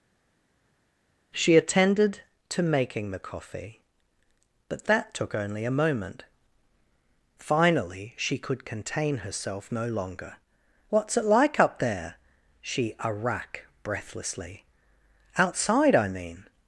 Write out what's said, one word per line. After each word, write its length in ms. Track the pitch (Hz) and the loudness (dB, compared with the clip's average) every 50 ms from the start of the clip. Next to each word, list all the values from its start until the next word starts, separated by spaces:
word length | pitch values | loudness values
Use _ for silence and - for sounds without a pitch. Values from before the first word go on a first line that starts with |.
| _ _ _ _ _ _ _ _ _ _ _ _ _ _ _ _ _ _ _ _ _ _ _ _ _ _ - | _ _ _ _ _ _ _ _ _ _ _ _ _ _ _ _ _ _ _ _ _ _ _ _ _ _ -6
She 200 | - - 175 165 | 0 4 8 8
attended 640 | 160 160 - - 190 185 196 202 202 208 208 202 - - _ _ _ _ _ | 6 6 6 2 4 4 4 4 4 2 2 0 -6 -16 _ _ _ _ _
to 120 | - - | -4 -2
making 480 | 175 165 151 135 127 - - 113 104 101 | 0 2 2 2 0 0 -4 -6 -6 -6
the 80 | 95 | -8
coffee, 640 | 90 - - - 85 - - - 92 90 104 113 _ _ _ _ _ _ _ _ _ _ _ _ _ _ _ _ _ _ _ | -8 -10 -10 -12 -12 -12 -12 -12 -12 -12 -14 -18 _ _ _ _ _ _ _ _ _ _ _ _ _ _ _ _ _ _ _
but 160 | - - _ | -10 -6 _
that 300 | - 214 226 226 - - | 2 2 2 2 -4 -6
took 180 | - 110 - - | -6 -6 -4 -2
only 320 | 110 101 101 104 107 110 | -4 -4 -4 -4 -4 -2
a 160 | 123 131 139 | -2 0 2
moment. 440 | 156 160 143 113 95 95 - - - _ _ _ _ _ _ _ _ _ _ _ _ _ _ _ _ _ _ _ _ _ _ _ | 2 0 0 -2 -4 -6 -10 -14 -20 _ _ _ _ _ _ _ _ _ _ _ _ _ _ _ _ _ _ _ _ _ _ _
Finally 760 | - - 147 156 170 175 170 143 92 85 92 95 101 117 - | -4 0 2 4 4 4 4 2 0 -4 -8 -12 -14 -14 -8
she 220 | - - - 139 | -6 -4 -4 -4
could 260 | 123 - - 135 120 - | -4 -4 -6 -6 -6 -6
contain 540 | - 120 110 104 - - 156 156 151 143 | -10 -10 -10 -8 -6 -4 -2 -2 -2 -2
herself 540 | 117 95 101 - - - 110 98 98 - - | -4 -6 -8 -10 -8 -6 -6 -8 -8 -8 -6
no 160 | 120 113 117 | -6 -4 -4
longer. 480 | 120 113 107 92 92 90 - 85 - - _ _ _ _ _ _ _ _ _ _ _ | -2 -2 -4 -4 -6 -8 -12 -14 -14 -16 _ _ _ _ _ _ _ _ _ _ _
"What's 280 | 208 214 214 - - | 0 0 0 0 -2
it 80 | 233 214 | 0 2
like 340 | 208 208 233 285 294 - - | 4 6 6 6 4 4 4
up 200 | 170 143 - - | 2 2 2 -2
there?" 380 | 135 120 104 92 82 85 - _ _ _ _ _ _ _ _ _ | -2 -2 -2 -4 -8 -10 -14 _ _ _ _ _ _ _ _ _
she 320 | - - - - 120 107 - - | -12 -6 -4 -2 -2 -2 -4 -6
arrack 680 | - 113 107 104 110 123 110 92 - - - - - _ _ _ | -6 -6 -4 -2 -4 -4 -4 -4 -6 -10 -14 -16 -16 _ _ _
breathlessly. 840 | _ 107 101 95 - - - 90 92 - - - 87 85 98 - _ _ _ _ _ _ _ _ _ _ _ _ _ _ _ | _ -6 -6 -6 -6 -10 -12 -10 -10 -8 -8 -8 -10 -12 -14 -18 _ _ _ _ _ _ _ _ _ _ _ _ _ _ _
"Outside, 600 | - 180 180 - - - - 214 269 311 285 202 | 2 2 2 2 -4 0 2 4 6 6 6 6
I 120 | 127 107 | 6 4
mean." 400 | 98 92 92 87 85 85 90 98 - _ _ _ | 2 -2 -6 -8 -10 -12 -14 -20 -20 _ _ _